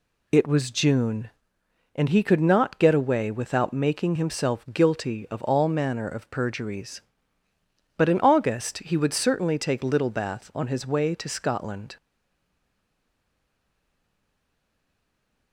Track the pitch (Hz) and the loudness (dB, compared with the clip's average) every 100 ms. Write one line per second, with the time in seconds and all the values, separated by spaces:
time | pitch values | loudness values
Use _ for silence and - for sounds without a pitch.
0 | _ _ _ 151 143 147 127 - 147 135 | _ _ _ 2 4 0 0 0 2 4
1 | 113 110 117 _ _ _ _ _ _ - | 0 -4 -8 _ _ _ _ _ _ -2
2 | 143 196 - 170 160 196 - - 160 156 | 2 2 4 2 4 4 2 4 4 4
3 | 131 120 107 107 120 127 123 135 143 151 | 2 0 -2 -4 -2 0 0 0 -2 0
4 | 175 160 160 - 135 117 - 117 160 160 | -2 0 -2 -2 -2 -2 -6 2 2 2
5 | 127 110 107 110 - 139 156 156 139 117 | -6 -6 -8 -8 0 2 2 0 -2 -2
6 | 107 113 - - 123 113 110 101 95 - | -4 -8 -8 -4 -4 -4 -8 -8 -10 -16
7 | _ _ _ _ _ _ _ _ _ - | _ _ _ _ _ _ _ _ _ 0
8 | 160 196 262 311 135 117 - - - 165 | 2 4 6 4 2 -2 -8 -12 -4 0
9 | 147 - 247 262 170 151 - 131 131 143 | 0 0 0 0 -2 -2 -2 -2 0 0
10 | 131 110 101 98 - - 131 127 131 147 | 0 -2 -4 -6 -10 -8 -4 -6 -4 -2
11 | 151 170 - - 147 117 107 98 101 - | -2 -4 -8 -6 -4 -4 -6 -12 -14 -20
12 | _ _ _ _ _ _ _ _ _ _ | _ _ _ _ _ _ _ _ _ _
13 | _ _ _ _ _ _ _ _ _ _ | _ _ _ _ _ _ _ _ _ _
14 | _ _ _ _ _ _ _ _ _ _ | _ _ _ _ _ _ _ _ _ _
15 | _ _ _ _ _ | _ _ _ _ _